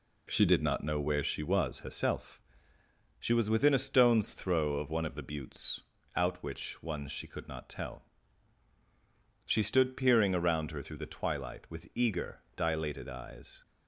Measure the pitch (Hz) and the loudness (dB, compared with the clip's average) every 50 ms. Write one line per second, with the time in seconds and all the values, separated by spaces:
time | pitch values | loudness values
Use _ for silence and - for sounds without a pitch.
0 | _ _ _ _ _ - - - 107 82 90 76 76 73 69 - - 76 76 73 | _ _ _ _ _ -6 4 4 6 6 6 4 4 0 0 0 -2 -2 -2 -2
1 | 71 73 73 73 71 - - - 76 76 95 98 78 65 - - - 73 - - | 0 0 0 0 -2 -4 -6 -6 -2 0 0 0 0 -2 -4 -8 -8 -4 -2 0
2 | - 131 90 69 - - - - _ _ _ - _ _ _ _ _ _ _ _ | 0 0 -2 -2 -6 -16 -20 -20 _ _ _ -20 _ _ _ _ _ _ _ _
3 | _ _ _ _ - - 120 117 107 104 110 113 131 147 143 127 - - - 131 | _ _ _ _ -2 0 2 2 4 2 2 4 4 4 4 4 0 2 4 6
4 | 123 120 117 113 101 - - - - 95 87 82 76 76 71 71 76 69 80 82 | 6 8 6 4 2 0 -6 -6 -2 0 2 2 2 2 0 0 -2 -2 -2 -2
5 | 80 76 67 76 69 67 73 73 65 - - - - - - - _ _ _ _ | -2 -2 -4 -6 -8 -4 -6 -6 -6 -6 -8 -6 -4 -4 -4 -6 _ _ _ _
6 | _ _ _ - 87 90 - - - 71 69 - - - - - - 82 78 73 | _ _ _ 0 0 0 0 -2 -6 -6 -6 -6 -8 -12 -12 -8 -6 -4 -4 -4
7 | 71 71 - - - 78 - 85 73 - 65 64 - - - - 85 64 55 - | -4 -6 -8 -10 -10 -8 -10 -10 -8 -8 -10 -10 -10 -10 -8 -6 -6 -6 -6 -12
8 | _ _ _ _ _ _ _ _ _ _ _ _ _ _ _ _ _ _ _ _ | _ _ _ _ _ _ _ _ _ _ _ _ _ _ _ _ _ _ _ _
9 | _ _ _ _ _ _ _ _ _ - - 113 104 - - 131 131 127 127 - | _ _ _ _ _ _ _ _ _ -2 0 0 0 4 4 4 4 4 0 0
10 | 131 131 123 113 104 95 92 90 85 87 82 80 78 76 80 73 69 - 78 69 | 4 4 6 6 6 4 2 2 2 2 2 2 0 -2 -4 -6 -6 -6 -6 -8
11 | 73 - - - - 87 78 71 65 62 57 55 - _ 80 80 - - _ 120 | -8 -8 -6 -4 -2 -2 -2 -2 -4 -6 -8 -12 -12 _ -10 -10 -10 -8 _ 0
12 | 123 117 92 87 65 50 50 - _ _ _ - 85 82 80 80 80 76 67 67 | 0 2 2 -2 -4 -4 -8 -16 _ _ _ -2 0 0 0 0 -2 -2 -4 -6
13 | 64 65 64 64 58 55 60 60 - - - - _ _ _ _ _ | -8 -8 -8 -8 -10 -10 -12 -12 -12 -12 -14 -14 _ _ _ _ _